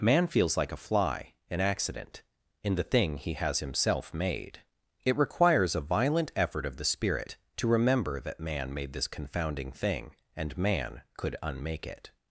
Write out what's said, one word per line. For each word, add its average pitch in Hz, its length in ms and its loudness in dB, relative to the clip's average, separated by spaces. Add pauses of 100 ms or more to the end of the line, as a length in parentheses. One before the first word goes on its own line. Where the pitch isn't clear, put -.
Man 139 220 6
feels 98 320 2
like 76 140 0
a 76 100 -8
fly, 92 520 0 (180)
an 90 100 0
accident, - 600 -2 (400)
in 101 100 2
the 85 160 0
thing 85 280 2
he 80 160 -4
has 76 260 0
himself 69 560 -2
made. 80 460 -4 (440)
It 127 100 2
requires 139 600 4
a 82 60 0
violent 131 540 0
effort 80 300 0
of 65 120 -6
the 73 80 -6
spirit - 520 -2 (200)
to 120 100 0
remember 117 520 2
that 73 200 -8
man 71 340 -4
made 69 200 -4
this - 140 -4
confounding 73 640 -4
thing 67 440 -4 (200)
and 78 220 -4
man 76 460 0 (140)
could - 260 -2
unmake 73 420 -4
it. - 280 -12 (160)